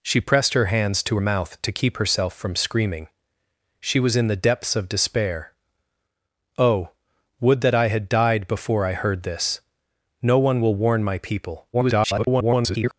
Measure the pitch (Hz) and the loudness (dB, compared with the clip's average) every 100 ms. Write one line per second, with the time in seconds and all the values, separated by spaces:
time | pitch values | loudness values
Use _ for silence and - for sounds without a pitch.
0 | - 123 - 139 - 131 98 113 104 98 | 0 -2 2 2 2 2 2 2 0 -2
1 | - 107 101 101 85 - - - 127 - | -2 0 0 0 -4 -8 -8 -2 -2 -2
2 | 101 - 92 - 98 90 - 117 107 82 | -2 0 -2 -4 -6 -4 -2 -2 -2 -4
3 | 78 _ _ _ _ _ _ _ - 135 | -12 _ _ _ _ _ _ _ -2 0
4 | 127 113 113 101 117 123 - 110 92 101 | 2 2 0 2 0 0 -2 -6 -4 -4
5 | - 120 101 82 - _ _ _ _ _ | -2 -2 -2 -4 -10 _ _ _ _ _
6 | _ _ _ _ _ - 123 104 87 _ | _ _ _ _ _ 0 2 2 -4 _
7 | _ _ _ _ 120 135 127 117 117 110 | _ _ _ _ 2 4 4 2 2 0
8 | 101 113 117 110 95 107 - 110 92 92 | 0 2 2 0 -2 -6 -2 0 0 -2
9 | 107 95 90 82 - - _ _ _ _ | -2 -2 -6 -6 -6 -6 _ _ _ _
10 | _ _ 120 127 135 127 113 101 113 113 | _ _ 2 2 2 2 0 2 0 0
11 | 104 92 - 104 - 80 _ 120 127 107 | 0 -4 -6 -6 -6 -14 _ -2 2 2
12 | 110 101 110 127 117 123 117 123 123 | 2 0 0 2 2 2 0 -2 -2